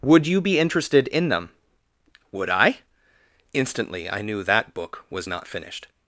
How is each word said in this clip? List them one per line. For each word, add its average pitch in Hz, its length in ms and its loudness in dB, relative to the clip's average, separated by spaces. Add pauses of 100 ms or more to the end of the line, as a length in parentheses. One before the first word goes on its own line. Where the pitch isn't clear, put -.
'Would 151 220 6
you 185 160 2
be 180 180 0
interested 151 500 2
in 165 200 0
them?' 87 220 -2 (800)
Would 95 180 -6
I? 104 300 2 (720)
Instantly 110 560 -4
I 101 140 -6
knew 104 180 -6
that 98 320 0
book - 380 -12
was 92 180 -8
not 90 200 -10
finished. - 420 -14 (180)